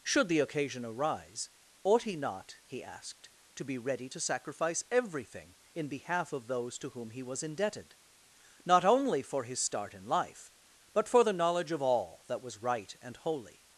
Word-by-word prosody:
Should 285 -3 +4
the 165 -2 +4
occasion 135 -5 0
arise, 135 +8 -3 0.3
ought 225 +5 +6
he 210 -5 -4
not, 135 - -6
he - - -10
asked, - - -13 0.3
to - - -7
be 135 -1 -4
ready 130 +1 -4
to 165 +6 -10
sacrifice 155 +5 -1
everything 140 - -1 0.2
in 160 -4 -4
behalf 165 +4 -2
of 135 -6 -6
those 125 -2 -3
to 145 - -8
whom 120 -3 -10
he 130 +3 -10
was 130 +4 -5
indebted 195 +7 -3 0.7
not 180 +1 +8
only 240 - +5
for 135 -2 -3
his 125 +1 -3
start 100 -1 0
in 95 -1 -16
life, - - -1 0.4
but 215 +1 +2
for 245 -1 +9
the 215 - +3
knowledge 170 -1 +2
of 160 -4 -2
all 125 -3 +1
that - - -4
was 115 -3 -11
right 125 -5 -2
and 125 -1 -13
holy? 155 -9 -5
140 Hz, 185 wpm, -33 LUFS, 125-175 Hz, 0.7 s, for